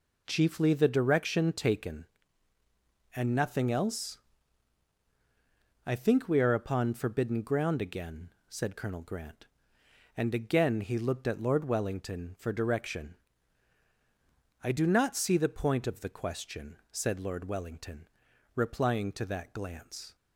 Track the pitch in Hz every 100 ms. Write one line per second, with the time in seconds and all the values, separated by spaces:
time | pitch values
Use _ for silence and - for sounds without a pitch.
0 | _ _ - - 160 - 156 147 147 131
1 | 127 156 - 170 165 - 127 104 90 76
2 | 80 _ _ _ _ _ _ _ _ _
3 | _ - 120 123 147 - 123 120 208 226
4 | - - _ _ _ _ _ _ _ _
5 | _ _ _ _ _ _ _ _ - 123
6 | - 254 - 151 123 117 - 135 120 117
7 | 120 107 120 117 110 143 156 151 95 92
8 | 85 80 87 _ _ - 110 - 110 90
9 | 82 92 78 - - _ _ _ _ _
10 | _ - 117 117 113 165 160 110 98 120
11 | 120 131 127 101 117 147 147 113 98 95
12 | - 90 87 90 117 107 117 113 - 90
13 | 76 - _ _ _ _ _ _ _ _
14 | _ _ _ _ _ _ 123 131 160 208
15 | 262 - - 175 156 - 147 131 120 -
16 | 95 - 92 80 - - 73 85 _ -
17 | 120 95 95 90 92 101 85 82 - 78
18 | 80 _ _ _ _ - 117 - 127 113
19 | 101 - 95 95 85 107 98 80 - -
20 | - _ _